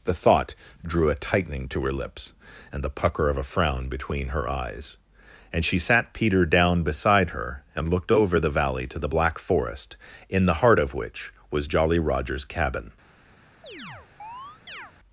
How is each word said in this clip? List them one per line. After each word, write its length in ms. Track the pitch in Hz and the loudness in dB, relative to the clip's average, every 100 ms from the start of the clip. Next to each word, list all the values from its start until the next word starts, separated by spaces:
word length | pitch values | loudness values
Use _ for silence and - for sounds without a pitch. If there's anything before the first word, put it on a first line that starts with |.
The 100 | - | -4
thought 400 | 87 120 80 - - - - | 2 4 4 2 -12 -20 -16
drew 260 | 85 85 78 | -4 2 2
a 60 | |
tightening 520 | 71 - 104 82 69 65 | 0 0 -2 -2 -8 -6
to 160 | 73 | -4
her 80 | 67 | -4
lips, 400 | 67 55 - - _ - - - | -4 -8 -10 -14 _ -20 -20 -12
and 120 | 71 | -8
the 60 | 71 | -8
pucker 400 | - 90 - 76 | -2 -2 0 0
of 80 | 69 | -2
a 60 | |
frown 440 | 65 - 82 65 64 | -4 -2 0 -2 -6
between 420 | - - 71 67 | -8 -6 -6 -4
her 200 | 78 60 | -6 -4
eyes, 480 | 69 60 52 - - _ _ - - _ | -6 -6 -10 -14 -16 _ _ -20 -20 _
and 100 | 85 | -2
she 140 | 82 92 | 0 2
sat 360 | - 120 - | 4 4 2
Peter 300 | - 110 92 | -2 2 4
down 380 | 82 87 87 87 | 4 4 6 4
beside 500 | 85 - 107 101 82 | 2 2 4 4 2
her 320 | 64 60 64 _ | -4 -10 -12 _
and 140 | - 82 | -8 -2
looked 220 | 90 - | -2 2
over 280 | 110 104 85 | 4 4 2
the 100 | 78 | 2
valley 380 | 73 69 65 65 | 0 -2 -4 -8
to 120 | - | -8
the 100 | 73 | -2
black 300 | 80 82 - | 0 0 -2
forest, 600 | - 87 58 53 - - - - - | 0 0 0 -6 -8 -10 -20 -20 -2
in 160 | 95 92 | 2 2
the 160 | 80 | 4
heart 180 | 120 98 | 6 6
of 140 | 73 | 4
which 400 | 69 57 - - _ _ | -4 -8 -10 -14 _ _
was 180 | 76 71 | -4 0
Jolly 320 | 80 80 85 | 2 4 2
Roger's 480 | 76 65 65 - - | 2 -2 -2 -6 -6
cabin. 460 | - 71 62 55 _ _ _ _ _ _ _ - 370 233 - 539 _ 855 988 1077 1077 - 1077 855 - _ | -4 -2 -4 -10 _ _ _ _ _ _ _ -18 -16 -16 -18 -20 _ -16 -16 -18 -20 -20 -18 -18 -20 _